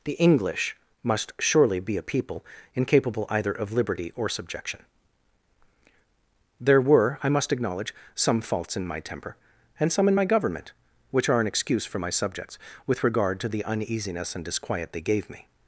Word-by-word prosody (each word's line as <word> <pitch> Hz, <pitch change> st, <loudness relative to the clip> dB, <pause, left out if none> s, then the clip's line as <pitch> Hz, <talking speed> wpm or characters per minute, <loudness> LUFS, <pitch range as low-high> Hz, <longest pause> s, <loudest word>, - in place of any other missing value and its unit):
The 145 Hz, -, -4 dB
English 170 Hz, -3 st, +3 dB, 0.3 s
must -, -, -1 dB
surely 95 Hz, -, +5 dB
be 95 Hz, -, -4 dB
a -, -, -4 dB
people -, -, -4 dB, 0.3 s
incapable 125 Hz, -5 st, +2 dB
either 105 Hz, -1 st, 0 dB
of 105 Hz, +1 st, -6 dB
liberty 100 Hz, -8 st, -1 dB
or -, -, -2 dB
subjection. -, -, -6 dB, 1.8 s
There 135 Hz, -1 st, +7 dB
were, 140 Hz, 0 st, +5 dB
I 135 Hz, -, +1 dB
must 145 Hz, 0 st, +1 dB
acknowledge, 115 Hz, -10 st, -3 dB, 0.2 s
some 115 Hz, -1 st, +3 dB
faults 85 Hz, -7 st, -4 dB
in 95 Hz, -2 st, -4 dB
my 80 Hz, -2 st, -6 dB
temper -, -, -11 dB, 0.4 s
and 155 Hz, +2 st, +2 dB
some 195 Hz, +4 st, +4 dB
in 195 Hz, -, +5 dB
my 195 Hz, 0 st, +4 dB
government, 220 Hz, +2 st, 0 dB, 0.4 s
which 130 Hz, -1 st, +2 dB
are 120 Hz, -, +4 dB
an 110 Hz, -, +1 dB
excuse 100 Hz, -, 0 dB
for -, -, -6 dB
my -, -, -4 dB
subjects -, -, -3 dB, 0.3 s
with -, -, 0 dB
regard 95 Hz, -1 st, +1 dB
to 115 Hz, -, -3 dB
the 105 Hz, -1 st, -4 dB
uneasiness 105 Hz, -5 st, -4 dB
and 85 Hz, -3 st, -8 dB
disquiet 85 Hz, -, -4 dB
they 85 Hz, -, -6 dB
gave 105 Hz, +3 st, -1 dB
me. -, -, -17 dB
110 Hz, 170 wpm, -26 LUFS, 95-140 Hz, 1.8 s, There